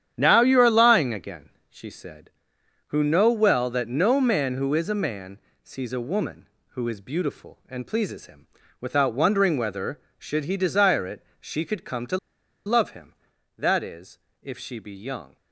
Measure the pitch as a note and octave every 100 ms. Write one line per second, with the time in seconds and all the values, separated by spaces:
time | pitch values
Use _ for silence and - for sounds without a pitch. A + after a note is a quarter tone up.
0 | _ - C#3+ G#3 B3+ C4 A#3+ A3 A#3 G#3+
1 | C3 G#2+ - E2 C#2 _ _ - A2 -
2 | F2+ D#2 D#2 _ _ _ _ _ _ D3
3 | D3 E3 A3 A3+ G#3 C3+ B2 B2 A2+ C3
4 | G3+ C#4 B3+ F3 C3+ B2+ C#3 D3+ E3+ G#3
5 | D#3 G2+ F#2+ G2 _ _ - - B2 B2
6 | A#2+ G3+ C3+ D#2+ F2+ _ _ - A#2 G#2
7 | G2 D#3 D#3 - E2+ E2 _ B2+ A#2+ A3+
8 | F#3 F#2 - C#2+ _ _ _ _ B2+ C#3+
9 | C3+ A2+ F3 G3+ G3 C#3+ A2 G2 G2 C#3+
10 | _ _ - D3+ D3 F#3+ F3+ F#3+ G3 C3+
11 | F#2 G#2 _ _ - - - G#3 - B2
12 | B2 F#3+ _ _ _ _ G3+ A#3 - F2
13 | C#2+ _ _ _ _ - D3 F#3 G#2 E2+
14 | F#2 - _ _ C#3+ B2 - A#2 G2+ G2
15 | A#2 B2 C2+ C#2 _